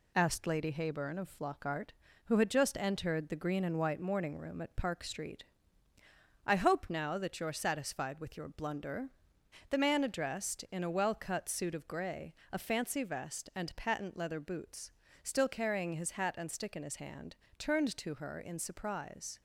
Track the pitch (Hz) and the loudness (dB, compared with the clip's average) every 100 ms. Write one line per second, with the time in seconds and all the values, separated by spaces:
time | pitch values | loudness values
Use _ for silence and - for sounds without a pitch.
0 | _ 185 170 - 175 160 160 151 160 151 | _ 6 6 4 2 2 2 0 -2 0
1 | 143 175 180 - 147 143 143 143 214 - | -2 -4 -6 -6 -6 -4 -4 -2 -6 -16
2 | - - - 220 220 262 269 - 196 196 | -20 -20 4 6 8 6 6 4 0 2
3 | 180 160 156 156 175 190 180 160 160 151 | 2 0 0 -2 2 2 2 2 2 2
4 | 180 196 160 160 160 170 165 - 180 170 | 0 0 0 -4 -8 -8 -4 0 0 -2
5 | - - 160 - - _ _ _ _ - | -6 -8 -8 -10 -18 _ _ _ _ -20
6 | - - - _ - 202 277 381 - 165 | -20 -20 -20 _ 4 6 8 6 2 -2
7 | 151 180 185 - 160 147 - 151 139 - | 0 0 -2 -2 -2 0 0 0 -2 -4
8 | 135 147 156 - 156 - 151 147 147 165 | -4 -4 -10 -8 -10 -4 -4 -2 -4 -4
9 | 269 - _ _ _ - - 277 285 294 | -6 -12 _ _ _ -20 0 4 6 4
10 | 269 180 139 160 - - - 190 175 175 | 2 0 -2 -2 -4 -6 -6 -2 0 4
11 | 202 220 - 180 - - 180 165 - 160 | 2 2 -2 -2 -2 -2 -2 -2 -6 -4
12 | 185 147 156 - - 185 - 226 240 285 | -4 -4 -10 -14 -8 -8 0 0 2 -2
13 | 214 139 143 - - 190 170 - 226 220 | -2 -4 -4 -10 -8 -6 -6 -4 -2 -2
14 | 190 - 170 160 147 175 - - - _ | -2 -4 -4 -4 -4 -6 -6 -12 -14 _
15 | _ - - - 262 - 220 202 175 160 | _ -12 -2 2 2 2 0 0 0 -2
16 | 170 - 185 - 165 - 214 - 147 - | -4 -2 -2 -2 -6 -6 -6 -6 -8 -8
17 | 139 139 160 - - - - 311 277 - | -10 -10 -12 -14 -20 -8 0 2 2 0
18 | 170 147 147 151 - 170 - - 214 190 | -6 -6 -6 -8 -8 -6 -6 -4 -4 -4
19 | 147 - - - | -6 -10 -10 -10